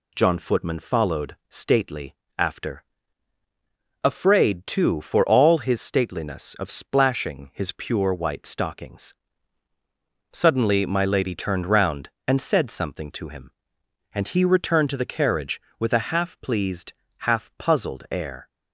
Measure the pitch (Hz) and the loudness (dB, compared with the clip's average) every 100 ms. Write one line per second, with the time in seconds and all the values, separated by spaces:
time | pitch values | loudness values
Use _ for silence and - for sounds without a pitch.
0 | _ - 104 87 - 101 85 82 - 120 | _ 2 2 2 0 0 0 -6 -2 0
1 | 101 80 71 - _ - - 120 - 76 | 2 0 -4 -10 _ -6 2 2 0 -10
2 | 69 _ _ - 85 - 78 69 _ _ | -10 _ _ -2 -2 -2 -10 -10 _ _
3 | _ _ _ _ _ _ _ _ _ _ | _ _ _ _ _ _ _ _ _ _
4 | 143 - 190 202 127 90 - - 160 80 | -4 0 2 4 4 0 -4 0 2 0
5 | - 110 - 113 151 165 117 120 - 139 | 0 2 4 6 6 4 0 0 0 0
6 | 123 87 78 71 - - 95 - - 139 | 0 -4 -8 -4 -4 -4 -2 -2 0 2
7 | 135 117 85 67 69 - 98 - - 113 | 2 0 -8 -8 -14 -6 -6 -6 -4 0
8 | 98 90 82 73 - - 85 - 67 - | 0 0 -4 -2 -4 -2 -6 -6 -16 -10
9 | - - _ _ _ _ _ _ _ _ | -10 -10 _ _ _ _ _ _ _ _
10 | _ _ _ - 165 131 110 101 85 98 | _ _ _ 2 2 4 2 2 2 0
11 | 98 98 92 87 - 92 87 107 90 73 | 2 2 0 -4 -4 -2 2 4 2 -2
12 | - _ - 135 - 196 135 - 78 - | -10 _ -2 0 2 0 0 -2 -4 -6
13 | 78 - 76 71 65 _ _ _ _ _ | -12 -10 -12 -12 -18 _ _ _ _ _
14 | _ 101 101 180 180 180 - 165 147 131 | _ -6 -2 0 2 2 2 0 0 -2
15 | 123 - 139 85 69 - _ _ 113 117 | -6 0 0 0 -4 -10 _ _ 0 0
16 | - 170 175 - - 110 95 90 - _ | 0 -4 -4 -8 -4 -2 0 -4 -8 _
17 | _ _ - 113 - _ - 151 85 65 | _ _ -2 -2 -2 _ 0 2 0 -8
18 | - 90 73 64 - _ _ | -6 -6 -4 -10 -18 _ _